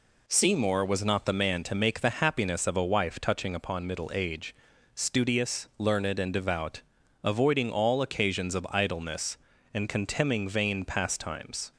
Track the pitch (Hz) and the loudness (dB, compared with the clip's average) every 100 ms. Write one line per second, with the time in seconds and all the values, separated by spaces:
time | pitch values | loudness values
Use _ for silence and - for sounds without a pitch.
0 | _ _ _ - 180 190 101 95 95 98 | _ _ _ 2 4 4 2 2 2 0
1 | 104 104 - 98 98 87 82 98 110 - | 2 2 2 2 2 0 -2 0 0 2
2 | 120 - 156 - 95 85 - 92 90 104 | -2 2 0 0 -2 0 0 0 2 2
3 | 87 - - 104 98 87 - 92 90 87 | 0 -2 -2 -2 -4 -6 -6 -6 -4 -6
4 | 80 98 90 80 - - - _ _ - | -4 -2 -4 -4 -10 -16 -20 _ _ -6
5 | - 131 123 120 123 - - - 104 104 | -2 0 2 0 -2 -6 -10 0 2 2
6 | 98 98 92 92 95 85 78 - _ _ | 2 0 0 0 0 -2 -4 -8 _ _
7 | _ _ 104 104 139 139 117 104 110 131 | _ _ -2 4 4 4 0 2 2 2
8 | 131 - 101 95 90 92 85 101 98 85 | 0 2 2 2 0 -2 -2 0 0 -2
9 | 82 78 - - _ _ _ 107 101 110 | -4 -4 -6 -8 _ _ _ -4 -2 -2
10 | 98 - 147 113 98 107 104 98 92 - | -2 0 2 2 0 0 0 0 -2 -2
11 | 101 - - 78 - - - | -2 -4 -6 -8 -8 -10 -10